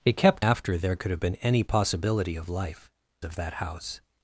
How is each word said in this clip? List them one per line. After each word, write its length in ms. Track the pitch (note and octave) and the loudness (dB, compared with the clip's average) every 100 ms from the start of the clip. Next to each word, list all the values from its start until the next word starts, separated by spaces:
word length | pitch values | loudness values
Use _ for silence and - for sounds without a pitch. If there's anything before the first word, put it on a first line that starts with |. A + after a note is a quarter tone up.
It 140 | - - | 2 6
kept 280 | F#3+ - | 4 6
after 380 | G#2+ A#2+ - F2 | 2 2 0 0
there 180 | F#2 | 0
could 160 | F#2 - | 0 -2
have 80 | F2 | -2
been 160 | F2+ F#2+ | -2 0
any 280 | A#2+ B2 | 2 2
possibility 720 | G#2+ A2 G2 F2+ G2+ A2 F#2 E2 | 2 0 0 0 0 0 -2 -4
of 100 | E2 | -6
life 420 | F2+ F#2 - - _ _ _ | -4 -6 -8 -18 _ _ _
of 120 | F2 E2 | -10 -8
that 180 | E2+ | -8
house. 480 | - F2 E2 - - _ _ | -6 -8 -8 -12 -14 _ _